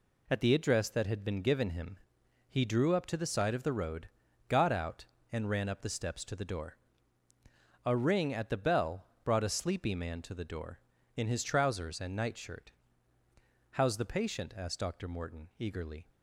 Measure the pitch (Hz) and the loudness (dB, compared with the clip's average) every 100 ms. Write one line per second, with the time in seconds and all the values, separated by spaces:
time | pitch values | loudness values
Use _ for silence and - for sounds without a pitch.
0 | _ _ - 127 120 147 156 113 107 - | _ _ -4 2 6 4 6 4 4 0
1 | 101 107 101 101 95 135 104 85 82 92 | 0 -2 -2 0 2 2 0 -2 -6 -12
2 | _ _ _ _ _ 135 117 110 147 180 | _ _ _ _ _ 0 2 4 4 2
3 | - 160 165 - 104 123 147 117 82 80 | 0 -4 -2 2 2 2 0 0 -2 -4
4 | - _ _ _ _ 127 170 104 82 - | -10 _ _ _ _ 4 4 2 -2 -6
5 | - _ _ 117 104 104 101 98 107 - | -20 _ _ -4 0 0 0 -4 -4 -4
6 | 87 - - 92 95 87 78 - _ _ | -4 -6 -10 -8 -6 -6 -8 -12 _ _
7 | _ _ _ _ _ _ _ _ 127 123 | _ _ _ _ _ _ _ _ 0 2
8 | 135 202 147 113 110 110 123 170 82 92 | 4 4 2 -2 -2 0 2 4 2 -2
9 | - _ - 110 107 - 170 190 113 90 | -12 _ 2 2 2 0 -2 -2 -2 -2
10 | 85 82 - 90 82 80 82 85 _ _ | -2 -6 -8 -8 -6 -6 -8 -12 _ _
11 | _ - 110 120 - 143 139 101 80 - | _ -4 -2 0 2 2 2 0 -6 -6
12 | 90 98 113 - - 87 - _ _ _ | -6 -2 -4 -4 -12 -14 -16 _ _ _
13 | _ _ _ _ _ _ _ - 135 107 | _ _ _ _ _ _ _ 2 2 2
14 | 113 185 220 - 85 101 90 - 92 - | -2 -2 -2 -4 -8 -6 -6 -2 -4 -4
15 | 90 85 82 80 82 _ 113 92 80 78 | -6 -6 -6 -10 -16 _ -6 -4 -8 -10
16 | - _ | -16 _